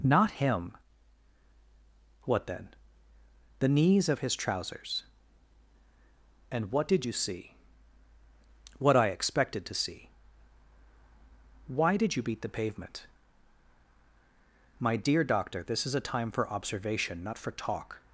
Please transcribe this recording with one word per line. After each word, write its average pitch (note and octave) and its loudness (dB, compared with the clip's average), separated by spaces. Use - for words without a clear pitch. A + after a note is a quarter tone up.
"Not D#3+ 6
him." G#2 0
"What A2+ 0
then?" F#2+ -8
"The C3+ 2
knees E3 6
of C#3+ 0
his - -2
trousers." - -4
"And G#2+ -4
what D3 0
did D#3 2
you A#2 -2
see?" - -6
"What C3+ 6
I A#2 6
expected G#2 -2
to - -10
see." - -8
"Why D#3+ 2
did G3+ 2
you B2 0
beat A2+ -4
the A2+ -6
pavement?" G2+ -6
"My A#2 0
dear C#3+ 2
doctor, G2+ -2
this A2+ -4
is B2+ -4
a C3+ 0
time A#2 -4
for A#2 -2
observation, G2+ -4
not G#2+ -8
for - -8
talk. - -8